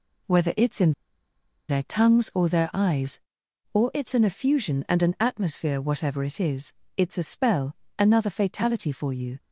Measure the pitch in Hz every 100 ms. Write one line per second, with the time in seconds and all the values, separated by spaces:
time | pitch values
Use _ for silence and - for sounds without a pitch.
0 | _ _ - 180 165 - 240 - 170 147
1 | _ _ _ _ _ _ - 139 - 208
2 | 226 233 233 185 170 165 165 175 202 143
3 | 135 - _ _ _ _ _ 208 247 311
4 | 262 247 214 - 262 285 190 139 - 175
5 | 175 - 233 - 180 - 151 139 143 147
6 | 147 139 143 - 165 135 - _ - -
7 | 185 - 165 - 254 165 135 - - -
8 | 208 226 208 - 196 - 240 233 151 135
9 | 143 127 123 135 _